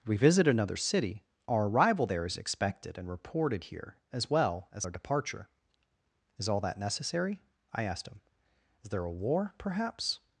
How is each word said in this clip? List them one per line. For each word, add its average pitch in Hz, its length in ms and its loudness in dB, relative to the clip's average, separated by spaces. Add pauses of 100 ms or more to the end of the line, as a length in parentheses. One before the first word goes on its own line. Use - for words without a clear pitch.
we 107 120 2
visit 165 300 8
another 107 280 4
city, 107 480 -2 (240)
our 110 200 2
arrival 151 380 4
there 87 200 -2
is 90 120 -4
expected - 600 -4
and 90 120 -8
reported 120 560 -4
here, - 320 -14 (140)
as 120 180 -6
well 113 420 2
as 101 160 -6
our 90 80 -6
departure." - 580 -4 (880)
"Is 95 100 -4
all 104 120 0
that - 180 -4
necessary?" 170 640 -4 (320)
I 113 120 -4
asked 92 220 -6
him. - 140 -16 (640)
"Is 104 80 -16
there 92 140 -2
a 87 60 -4
war, 139 480 -2
perhaps?" 208 600 -4 (200)